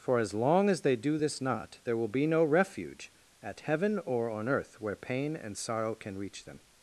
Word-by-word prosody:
For 125 - +2
as 110 -4 0
long 155 - +5
as 190 -5 +3
they 140 -3 +4
do 145 +6 -1
this 150 -2 -1
not, 130 -4 -3
there 120 -2 -1
will 115 0 0
be 130 +6 +1
no 160 +1 +5
refuge 165 +5 +1 0.3
at - - -10
heaven 195 +8 0
or 120 -8 -2
on 105 +1 -5
earth 140 -5 -1
where 105 -1 -4
pain 140 +4 -4
and 105 -10 -10
sorrow 110 0 -3
can 100 -3 -10
reach 100 -1 -10
them." - - -17
130 Hz, 220 wpm, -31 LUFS, 110-155 Hz, 0.3 s, long